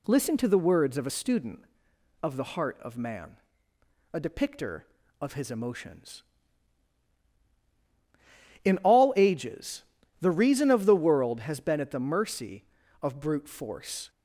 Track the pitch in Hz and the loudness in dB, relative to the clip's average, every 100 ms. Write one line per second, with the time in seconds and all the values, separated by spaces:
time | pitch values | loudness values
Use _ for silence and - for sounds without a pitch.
0 | - 269 - 302 220 190 170 175 143 127 | 4 2 2 0 2 4 4 2 2 -2
1 | 131 - - 240 117 - _ _ _ _ | -6 -6 -2 -2 -4 -14 _ _ _ _
2 | _ _ 151 131 131 175 143 - 120 120 | _ _ -8 -6 -8 -4 -6 -6 -12 -8
3 | 117 107 80 - _ _ _ _ _ _ | -8 -8 -14 -20 _ _ _ _ _ _
4 | _ 165 156 - 285 - 113 80 _ _ | _ -8 -6 -4 -4 -4 -10 -10 _ _
5 | _ _ 143 139 123 113 120 120 - 82 | _ _ -10 -8 -8 -8 -8 -10 -16 -20
6 | - - _ _ _ _ _ _ _ _ | -20 -20 _ _ _ _ _ _ _ _
7 | _ _ _ _ _ _ _ _ _ _ | _ _ _ _ _ _ _ _ _ _
8 | _ _ _ - - - 196 190 185 240 | _ _ _ -20 -20 -2 0 4 6 6
9 | 269 196 196 165 123 - - - _ _ | 6 6 4 4 -6 -10 -14 -14 _ _
10 | _ _ 180 165 247 269 285 247 196 196 | _ _ 0 4 4 4 4 4 4 4
11 | 160 143 123 117 117 143 - 151 139 139 | 4 2 0 -4 -6 -6 -4 -4 -4 -6
12 | 131 170 214 - 107 95 _ _ _ _ | -2 -2 -4 -8 -12 -14 _ _ _ _
13 | 143 135 147 147 147 - 117 82 - - | -8 -4 -4 -4 -6 -12 -10 -10 -12 -12
14 | - _ | -14 _